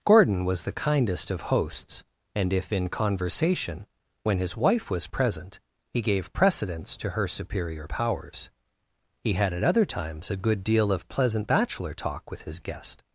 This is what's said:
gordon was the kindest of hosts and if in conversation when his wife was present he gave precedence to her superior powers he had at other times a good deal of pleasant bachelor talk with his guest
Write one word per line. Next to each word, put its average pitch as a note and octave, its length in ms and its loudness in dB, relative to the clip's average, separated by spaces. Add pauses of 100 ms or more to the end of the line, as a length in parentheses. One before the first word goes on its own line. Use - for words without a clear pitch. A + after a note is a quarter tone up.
gordon B2 400 6
was F2+ 180 0
the - 80 -4
kindest B2+ 580 0
of F2 120 -2
hosts - 600 -2 (300)
and F#2 180 0
if F#2 220 0
in F2+ 160 0
conversation G2+ 960 -2 (380)
when G2+ 160 2
his F2+ 180 -2
wife F3+ 320 0
was F2+ 180 -2
present F#2+ 540 -4 (320)
he A#2+ 100 0
gave G2 320 0
precedence F2+ 640 0
to F#2+ 140 -4
her G2+ 160 -2
superior E2 600 -4
powers - 640 -4 (760)
he G#2 60 4
had F#2 180 2
at F2+ 120 -2
other F#3 220 4
times D#2+ 460 -6
a G2+ 60 -2
good G2+ 260 0
deal A2 280 4
of F#2 180 -2
pleasant A2 380 0
bachelor C3 480 0
talk - 360 -6
with - 120 -10
his D#2+ 180 -6
guest - 420 -10 (120)